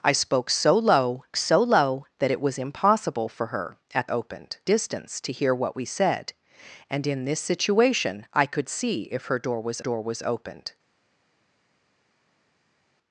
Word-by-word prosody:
I 145 - +6
spoke 135 -3 +1
so 150 +3 +5
low 130 - +3
so 160 - +5
low 145 - +3
that 135 - +1
it - - 0
was 140 -1 -1
impossible 145 - +1
for - - -6
her, - - -6 0.2
at - - -1
opened - - -6
distance, 220 +3 -1
to 135 - -5
hear 130 0 +1
what 125 - -3
we 130 -1 -6
said; - - -1 0.6
and 140 +1 -3
in 135 -3 -2
this 150 +3 -2
situation 200 - +2
I 145 -2 +4
could 145 +1 -4
see 240 -4 -3
if 125 0 -6
her 125 - 0
door 120 -2 -3
was 115 +1 -5
door 120 -3 -3
was 115 +1 -6
opened. 120 -2 -6
140 Hz, 155 wpm, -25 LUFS, 125-165 Hz, 0.6 s, I